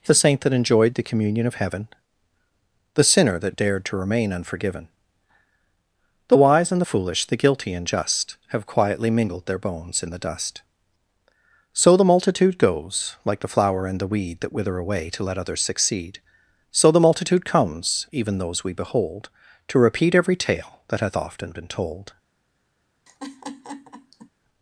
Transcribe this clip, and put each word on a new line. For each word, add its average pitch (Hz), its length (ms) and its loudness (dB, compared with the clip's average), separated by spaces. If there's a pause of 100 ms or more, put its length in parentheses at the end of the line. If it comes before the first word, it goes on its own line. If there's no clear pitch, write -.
The 156 100 6
saint 143 260 4
that 131 120 0
enjoyed 120 420 4
the 120 80 -4
communion 110 420 -2
of 120 100 -4
heaven, 98 320 -6 (1080)
The 147 80 4
sinner 123 340 4
that 92 180 -6
dared 101 300 -2
to - 120 -6
remain 101 360 -2
unforgiven, 87 540 -8 (1400)
The 247 100 8
wise 143 340 6
and 180 100 0
the 175 60 0
foolish, 90 400 -2
the - 100 -2
guilty 127 380 0
and 87 120 -6
just, - 520 -4 (120)
Have 110 160 -4
quietly 107 460 0
mingled 107 360 -2
their 92 120 -4
bones 85 460 -6
in 85 60 -8
the 87 80 -12
dust. - 440 -8 (1080)
So 180 240 6
the 196 80 4
multitude 180 540 2
goes, 87 680 -2
like 104 160 -2
the 110 80 -8
flower 95 380 0
and 95 140 -6
the 98 60 -4
weed 95 320 -4
That - 140 -8
wither 98 260 -4
away 87 320 -6
to - 140 -8
let 92 120 -4
others 87 260 -6
succeed; 95 580 -4 (500)
So 156 220 4
the 170 80 6
multitude 170 440 2
comes, 87 680 -2
even 104 260 -4
those 90 240 -6
we 92 100 -6
behold, 95 580 -6 (360)
To 131 140 2
repeat 165 340 4
every 180 220 4
tale - 520 -6
that - 120 -4
hath 101 160 -4
often 87 340 -8
been 82 160 -16
told. 90 460 -8 (2500)